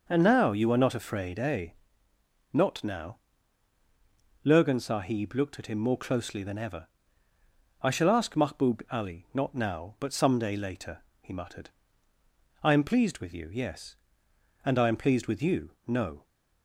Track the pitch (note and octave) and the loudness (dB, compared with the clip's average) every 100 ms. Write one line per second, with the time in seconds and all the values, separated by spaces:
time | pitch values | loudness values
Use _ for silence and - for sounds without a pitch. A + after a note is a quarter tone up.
0 | _ E3+ F3+ B3+ D#3+ G#2 A2+ A#2+ C3 A#2 | _ 4 6 6 4 2 2 4 4 0
1 | - G#2 F2+ F#2 C#3 B2+ E2 - _ _ | -6 -6 -6 -4 -4 -4 -6 -14 _ _
2 | _ _ _ _ _ C3+ F#3+ - G#2 F#2 | _ _ _ _ _ 2 2 0 -8 -6
3 | D#2+ - _ _ _ _ _ _ _ _ | -10 -16 _ _ _ _ _ _ _ _
4 | _ _ _ _ C3 D#3+ D3+ B2 - G#2+ | _ _ _ _ 4 4 4 0 -2 -4
5 | F#2+ G#2+ G2+ B2 C#3+ - - G#2+ A#2 B2+ | -2 -4 -2 -2 -4 -6 -8 -2 0 -2
6 | - B2 - G#2+ G2 G#2 A2+ F2 D#2 _ | 0 -2 -2 -8 -8 -8 -8 -10 -14 _
7 | _ _ _ _ _ _ _ _ C3 - | _ _ _ _ _ _ _ _ -4 2
8 | E3 A#3 - D3+ D3 - C3 A2+ - A#2+ | 4 4 2 0 0 2 0 0 -4 -6
9 | G2 E2+ _ C3+ C#3 C3+ G#2+ E2 F2+ - | -6 -10 _ -4 -4 -2 -4 -4 -10 -10
10 | C#3 - C#3+ B2 A2 G2+ G2+ F2 - E2 | -8 2 4 4 0 -4 -6 -10 -12 -14
11 | _ _ - F#2 F2 - D2+ _ _ _ | _ _ -12 -10 -10 -14 -18 _ _ _
12 | _ _ _ _ _ _ D3+ D3 C#3+ B3 | _ _ _ _ _ _ 4 4 4 2
13 | G#3+ - F2+ E2+ D#2+ G#2+ A#2 - - _ | 2 -2 -10 -10 -10 -6 -8 -8 -18 _
14 | _ _ _ _ _ _ C3+ B2 A#2 A2+ | _ _ _ _ _ _ 0 2 2 2
15 | C#3+ B2+ - A2 D#3+ C#3+ D2+ _ - B2 | 2 2 0 -2 0 0 -4 _ -4 -2
16 | F#2+ D2 _ _ _ _ | -2 -8 _ _ _ _